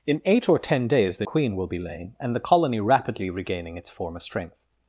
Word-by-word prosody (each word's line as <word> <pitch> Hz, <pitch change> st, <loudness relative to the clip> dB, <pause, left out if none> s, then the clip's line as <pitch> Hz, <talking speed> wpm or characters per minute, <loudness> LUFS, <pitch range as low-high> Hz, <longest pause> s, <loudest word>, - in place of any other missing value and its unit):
In 145 Hz, +1 st, +2 dB
eight 215 Hz, +3 st, +4 dB
or 165 Hz, -, +7 dB
ten 130 Hz, -6 st, 0 dB
days 95 Hz, -4 st, +2 dB
the 105 Hz, -, -2 dB
queen 120 Hz, -1 st, 0 dB
will 95 Hz, -1 st, -3 dB
be 90 Hz, -, -6 dB
laying 85 Hz, +3 st, -10 dB
and 125 Hz, -3 st, -3 dB
the -, -, -4 dB
colony 160 Hz, -10 st, +4 dB
rapidly 110 Hz, -4 st, +1 dB
regaining 90 Hz, -2 st, -6 dB
its 85 Hz, -, -14 dB
former 85 Hz, +1 st, -9 dB
strength. 85 Hz, -, -9 dB
105 Hz, 220 wpm, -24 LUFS, 90-145 Hz, -, or